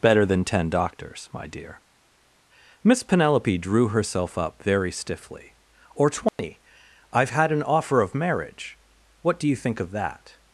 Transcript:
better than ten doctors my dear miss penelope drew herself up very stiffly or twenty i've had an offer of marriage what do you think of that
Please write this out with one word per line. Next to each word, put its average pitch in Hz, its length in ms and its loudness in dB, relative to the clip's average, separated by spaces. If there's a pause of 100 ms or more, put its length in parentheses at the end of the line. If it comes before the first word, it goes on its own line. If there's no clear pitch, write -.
better 107 240 6
than 92 180 2
ten 85 280 -2
doctors - 640 -6
my - 120 -12
dear - 360 -16 (1000)
miss 247 220 4
penelope 147 540 2
drew 104 300 2
herself 98 500 -2
up 80 240 -6
very 98 300 0
stiffly - 640 -12 (360)
or 147 160 2
twenty - 520 -6 (500)
i've 123 200 2
had 156 200 2
an 151 100 0
offer 143 380 2
of 98 140 0
marriage 139 680 -6 (400)
what 170 180 0
do 151 80 -4
you 143 100 2
think 117 220 -4
of 90 140 -6
that 95 460 -8 (160)